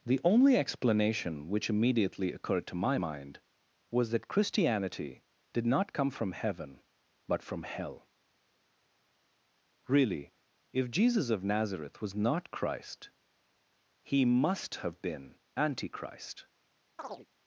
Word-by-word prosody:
The 130 +2 +2
only 250 +9 +8
explanation 105 - +1
which 105 +5 -1
immediately 105 -4 +2
occurred - - -2
to - - -8
my 120 +10 +1
mind 75 - -5 0.5
was 120 -1 +1
that 115 - -2
Christianity 160 - 0 0.3
did 120 0 -1
not 140 +12 +2
come 140 -1 +1
from 100 -7 -4
heaven, 85 - -5 0.5
but - - -1
from - - -7
hell. - - -8 1.8
Really, 125 - +3 0.4
if 130 -2 -1
Jesus 220 - +3
of 105 -5 0
Nazareth 100 -7 -2
was 100 -2 -5
not 120 +12 0
Christ, - - -6 0.9
He 140 -1 +2
must 125 +10 +2
have 85 +1 -6
been 75 -8 -7 0.2
Antichrist. 150 -3 -4
115 Hz, 115 wpm, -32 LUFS, 95-140 Hz, 1.8 s, only